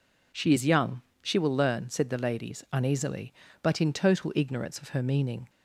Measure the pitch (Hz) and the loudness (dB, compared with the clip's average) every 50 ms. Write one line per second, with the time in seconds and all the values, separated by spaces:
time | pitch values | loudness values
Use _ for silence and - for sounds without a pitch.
0 | _ _ _ _ _ _ _ - - 170 143 127 123 147 165 151 123 110 123 123 | _ _ _ _ _ _ _ -2 4 4 4 4 4 4 4 4 2 0 -4 -8
1 | _ _ _ _ _ - - 202 160 147 131 131 143 131 120 117 120 123 - - | _ _ _ _ _ -2 0 2 2 2 2 2 2 2 2 -2 -6 -6 -2 -2
2 | 147 123 131 120 123 123 117 117 117 117 120 - - _ - 131 127 135 143 131 | -2 -2 -2 -2 -2 -2 -2 -4 -6 -10 -12 -14 -10 _ -2 0 0 0 0 0
3 | - 135 - - 104 123 _ - - - - _ - 160 156 - 170 156 139 - | -2 -4 -6 -8 -10 -12 _ -20 -20 -20 -20 _ -2 -2 0 2 0 0 0 2
4 | - 190 190 - - 160 - - 147 127 131 120 123 - - - 143 - - 135 | 4 4 4 4 0 -2 0 0 0 0 -2 -6 -6 -6 -8 -12 -14 -6 -4 -2
5 | 123 127 139 143 135 127 117 120 123 - _ _ | 0 2 2 2 0 0 -4 -8 -10 -14 _ _